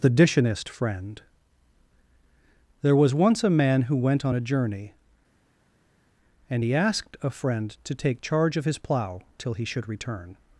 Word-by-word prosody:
THE 135 - +6
DISHONEST 120 - +4
FRIEND 105 -3 -6 1.6
There 140 -1 +5
was 140 -2 +6
once 215 +9 +4
a 215 - +4
man 135 -5 +4
who 145 +4 -1
went 135 +2 +1
on 130 -2 +1
a 125 - 0
journey, 115 -5 -3 1.6
and 120 -2 -1
he 120 +3 0
asked 210 +7 0
a 140 - -2
friend 115 -5 -4
to 145 - -5
take 130 -2 -2
charge 160 0 +1
of 160 - -3
his 155 -3 -1
plough 105 -11 -4 0.2
till 120 - -6
he 115 - -6
should 115 0 -5
return. 105 -4 -9
130 Hz, 160 wpm, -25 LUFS, 115-145 Hz, 1.6 s, THE